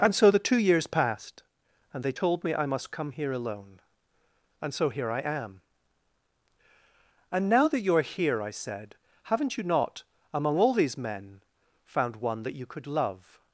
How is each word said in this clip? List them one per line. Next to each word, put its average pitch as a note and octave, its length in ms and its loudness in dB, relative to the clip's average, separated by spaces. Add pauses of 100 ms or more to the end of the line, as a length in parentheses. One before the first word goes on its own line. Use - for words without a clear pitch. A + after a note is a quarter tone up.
And G#3 140 4
so G#3 160 8
the G3 100 4
two B3 180 2
years F3+ 300 4
passed - 560 -2 (480)
and C3 120 -8
they C3 100 -2
told E3+ 320 -2
me D#3+ 100 -2
I D3 140 -2
must C3+ 240 -4
come D3 200 -8
here C#3+ 200 -6
alone. G#2 500 -8 (800)
And D3 100 -6
so D3+ 180 0
here A#2+ 200 -4
I A#2 120 -2
am." A#2 400 -6 (1700)
"And F#3+ 180 0
now B3+ 180 6
that C#4 140 0
you F#3+ 140 2
are D#3+ 80 4
here," C3+ 380 0
I G#2 100 -6
said, G#2+ 440 -12 (280)
"haven't B3 340 -2
you A3+ 60 -6
not, E3+ 400 0 (300)
among D3 240 0
all A#3+ 160 6
these E3+ 240 0
men G2 420 -8 (460)
found A#2+ 320 -4
one A2+ 260 -4
that C3 120 -8
you B2+ 100 -10
could B2+ 220 -14
love?" A#2+ 520 -4 (140)